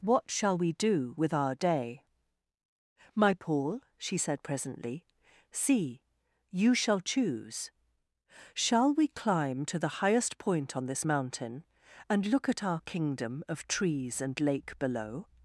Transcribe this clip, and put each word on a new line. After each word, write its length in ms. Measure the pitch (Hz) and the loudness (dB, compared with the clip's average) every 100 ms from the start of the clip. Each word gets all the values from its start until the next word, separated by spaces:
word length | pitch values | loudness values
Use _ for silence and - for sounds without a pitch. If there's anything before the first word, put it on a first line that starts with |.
"What 300 | 190 247 - | 4 2 2
shall 260 | - 208 180 | -2 0 2
we 160 | 175 | 0
do 420 | 156 214 185 123 - | 2 2 2 0 -2
with 180 | 156 | 0
our 200 | 151 139 131 | 2 0 0
day, 500 | 180 156 120 123 _ _ _ _ _ _ _ _ _ _ - | 0 0 -2 -10 _ _ _ _ _ _ _ _ _ _ -6
my 200 | - 208 | 4 4
Paul?" 460 | 185 - 147 139 220 _ _ | 4 -2 -2 0 -6 _ _
she 200 | - 175 | -6 -4
said 280 | - 143 | -2 -4
presently. 600 | - 139 135 - 120 147 _ _ _ _ _ | -4 -6 -6 -8 -8 -10 _ _ _ _ _
"See, 520 | - - 262 147 120 _ _ _ _ _ | -4 2 2 0 -6 _ _ _ _ _
you 220 | 180 226 | 2 4
shall 280 | 247 - 202 | 4 2 2
choose. 720 | - 269 220 113 107 - - _ _ _ _ _ _ - - | 2 0 0 -2 -8 -12 -12 _ _ _ _ _ _ -20 -14
Shall 400 | - - 233 269 | -4 2 4 4
we 140 | 294 311 | 4 2
climb 580 | - 220 175 143 131 147 | 2 2 2 2 -2 -4
to 120 | 165 | -2
the 200 | 156 - | -4 0
highest 380 | 202 233 - - | 2 2 0 -4
point 380 | - 170 135 135 | 0 0 -2 -6
on 100 | 131 | -4
this 180 | 135 | -2
mountain 600 | 156 147 127 - 117 127 - _ - - - | 0 0 -2 -6 -8 -8 -14 _ -20 -20 -2
and 160 | 208 202 | 0 2
look 220 | 262 - | 0 0
at 140 | - | -2
our 200 | 202 165 | -2 -2
kingdom 600 | - 180 151 135 117 131 - | -4 -2 -2 -2 -4 -6 -8
of 180 | 156 - | -10 -6
trees 520 | - 185 143 127 - | -2 0 0 -4 -4
and 180 | 135 131 | -4 0
lake 380 | 147 139 - - | 0 0 -4 -4
below? 500 | 135 120 107 127 214 _ | -4 -2 -6 -10 -12 _